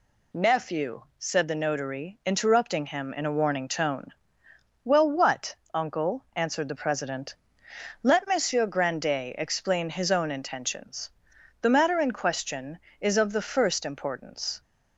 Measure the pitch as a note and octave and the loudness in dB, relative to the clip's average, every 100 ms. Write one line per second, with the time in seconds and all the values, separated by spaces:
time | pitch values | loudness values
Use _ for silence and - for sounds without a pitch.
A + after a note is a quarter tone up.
0 | _ _ _ - G#3+ B3 - E3 C3+ - | _ _ _ 0 2 2 0 -4 -4 -6
1 | _ _ - F#3 D#3+ D#3 D#3 D3 C#3 C3+ | _ _ 0 0 2 0 0 0 -2 -6
2 | E3 - - G3 A3 A3+ A#3 D#3+ D3 C#3+ | -8 -6 -2 0 4 4 4 -4 -2 -6
3 | C3+ - D3+ D3 D3+ C#3+ C3 - D#3 C3+ | -6 -4 -2 2 2 0 -4 -2 -2 -2
4 | - _ _ _ _ - _ _ A#3 D4 | -10 _ _ _ _ -20 _ _ 2 4
5 | D#4 D4+ C4+ C#3 - - _ D#3+ D#3+ D#3 | 4 4 4 2 -6 -14 _ -4 -2 -2
6 | D#3+ C4 _ F3 E3 - C#3+ D3 D#3 D3 | -2 -2 _ -4 -4 -2 -6 -4 -2 -2
7 | C3+ C3+ F3 - _ _ - - - - | -4 -8 -8 -14 _ _ -20 -18 -16 -2
8 | A#3+ F4 F#4+ F4+ - B3 G#3+ F#3 F3 E3 | 4 4 4 0 2 2 2 2 2 2
9 | D3+ C#3 B2+ - D#3 - - F3+ E3 F3 | 0 -2 -4 -8 -6 -4 0 0 0 -4
10 | F3+ F#3 D#3+ C3+ - C3 B2 - - - | 0 2 0 -4 -6 -6 -6 -8 -12 -12
11 | - _ _ _ - _ A#3 C4+ E4 F4 | -12 _ _ _ -20 _ 4 6 4 4
12 | C#4 G#3 F#3 - - C#3 C3+ E3 _ _ | 0 2 0 0 -6 -8 -8 -14 _ _
13 | G#3 G3+ G#3 G#3+ - C4+ G#3 - D3 D3 | 0 2 2 0 -2 2 2 0 -6 -6
14 | C#3 B2+ - - - - _ _ _ | -6 -6 -12 -8 -8 -8 _ _ _